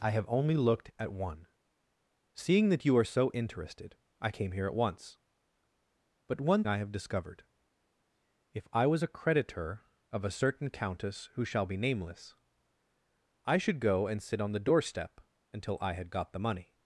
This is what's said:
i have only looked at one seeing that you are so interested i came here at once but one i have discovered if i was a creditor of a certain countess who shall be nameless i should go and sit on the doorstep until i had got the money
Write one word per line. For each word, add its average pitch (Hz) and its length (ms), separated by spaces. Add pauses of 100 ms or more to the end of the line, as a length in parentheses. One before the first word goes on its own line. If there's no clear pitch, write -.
i 110 60
have 107 180
only 143 300
looked 117 400
at 131 160
one 87 340 (840)
seeing 202 360
that 170 140
you 131 140
are 113 80
so 127 300
interested - 640 (220)
i 107 120
came 98 240
here 95 120
at 98 100
once 110 420 (1120)
but - 100
one 180 280
i 104 120
have 104 120
discovered 95 540 (1080)
if 107 200
i 120 140
was 156 160
a - 120
creditor 110 680 (280)
of 104 140
a 95 60
certain 135 400
countess 98 640
who 120 100
shall 101 220
be 95 100
nameless 98 600 (1080)
i 156 140
should 175 220
go 101 260
and 107 160
sit 107 180
on 104 120
the 104 140
doorstep - 540 (320)
until 104 260
i 95 140
had 87 160
got 90 240
the 95 60
money 98 340 (140)